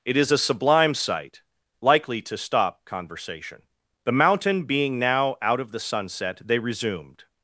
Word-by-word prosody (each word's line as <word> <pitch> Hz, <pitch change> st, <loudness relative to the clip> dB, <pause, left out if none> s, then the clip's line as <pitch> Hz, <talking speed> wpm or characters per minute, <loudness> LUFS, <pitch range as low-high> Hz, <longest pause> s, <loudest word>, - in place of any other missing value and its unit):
It 125 Hz, +2 st, -1 dB
is 145 Hz, 0 st, +3 dB
a 145 Hz, -, +5 dB
sublime 150 Hz, +4 st, +4 dB
sight, -, -, -4 dB, 0.4 s
likely 130 Hz, -7 st, +3 dB
to -, -, -9 dB
stop -, -, -1 dB
conversation. -, -, -11 dB, 0.4 s
The 120 Hz, -, +1 dB
mountain 190 Hz, -, +3 dB
being 140 Hz, -2 st, -1 dB
now 130 Hz, +2 st, +1 dB
out 120 Hz, +2 st, +1 dB
of 130 Hz, -5 st, -9 dB
the 115 Hz, -, -8 dB
sunset, 95 Hz, -3 st, -6 dB
they 120 Hz, +2 st, 0 dB
resumed. 105 Hz, -, -6 dB
130 Hz, 155 wpm, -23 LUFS, 115-145 Hz, 0.4 s, a